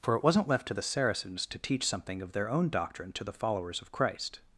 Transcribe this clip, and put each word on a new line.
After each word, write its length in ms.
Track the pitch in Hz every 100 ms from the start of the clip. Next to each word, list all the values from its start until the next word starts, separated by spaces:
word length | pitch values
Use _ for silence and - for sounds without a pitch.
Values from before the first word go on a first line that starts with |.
For 140 | -
it 80 | 117
wasn't 240 | 147 180 190
left 200 | 127 -
to 60 |
the 120 | 101
Saracens 600 | - 139 127 98 92 92 -
to 120 | -
teach 260 | - 131
something 380 | - 95 - 95
of 100 | 92
their 160 | 101 104
own 200 | 143 175
doctrine 420 | 95 82 - 90
to 120 | -
the 80 | 104
followers 480 | - 110 104 87 85
of 100 | -
Christ. 480 | - 127 - - - -